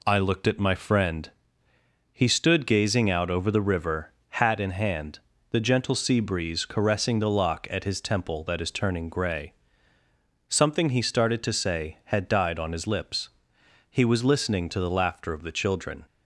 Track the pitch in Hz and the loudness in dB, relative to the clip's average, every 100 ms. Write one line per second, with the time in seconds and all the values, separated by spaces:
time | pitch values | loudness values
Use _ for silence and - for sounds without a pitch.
0 | - 101 95 92 110 101 98 90 - 104 | 2 2 2 2 0 0 0 0 2 2
1 | 90 80 76 _ _ _ _ _ _ _ | 2 -2 -8 _ _ _ _ _ _ _
2 | _ _ 123 - 160 165 123 107 104 120 | _ _ 0 2 2 2 4 2 4 2
3 | 107 87 87 90 98 107 101 92 82 80 | 2 2 0 0 2 2 2 0 0 -4
4 | - _ _ - 117 107 95 92 107 82 | -6 _ _ 0 2 2 -4 -2 -2 -2
5 | 76 - _ _ _ 117 110 127 - 131 | -6 -14 _ _ _ -2 2 2 2 -2
6 | - 123 101 90 82 82 - - 107 107 | 2 0 2 -2 -2 -4 -4 0 0 0
7 | - 113 107 104 87 80 - 98 104 95 | 0 0 2 2 2 -2 -6 -6 -4 -6
8 | - 101 87 78 80 85 87 - 101 90 | -2 -4 -2 -6 -4 -4 -4 -2 -2 -2
9 | 82 90 90 78 73 _ _ _ _ _ | -4 -4 -2 -4 -8 _ _ _ _ _
10 | _ _ _ _ _ - 147 151 160 123 | _ _ _ _ _ 2 2 4 2 0
11 | - - 113 117 - 107 98 85 78 - | 0 2 2 0 -2 -2 -2 -2 -4 -10
12 | - 107 92 104 87 82 80 82 101 101 | -2 -2 2 0 0 -2 -4 -4 -4 -4
13 | - - - _ _ _ _ _ _ - | -4 -8 -8 _ _ _ _ _ _ 0
14 | 120 117 127 143 - 98 85 101 90 92 | 2 4 2 0 0 -2 -2 -2 0 0
15 | 90 - - 78 82 - 101 92 - 71 | 0 -2 -8 -8 -8 -4 -2 -2 -4 -12
16 | - _ | -18 _